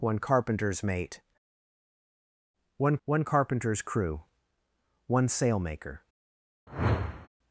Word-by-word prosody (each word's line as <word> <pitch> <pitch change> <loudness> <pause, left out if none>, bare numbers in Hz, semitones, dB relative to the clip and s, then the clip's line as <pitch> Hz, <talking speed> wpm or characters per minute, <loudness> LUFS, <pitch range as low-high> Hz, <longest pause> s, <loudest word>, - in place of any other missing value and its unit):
One 110 -2 +1
Carpenter's 105 -6 +1
Mate. 90 -4 -4 1.6
One 145 +2 +3
one 155 +1 +2
Carpenter's 125 -7 +1
Crew. 80 -8 -3 0.8
One 125 +1 +3
Sailmaker. 100 - -1
115 Hz, 70 wpm, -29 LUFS, 100-130 Hz, 1.6 s, One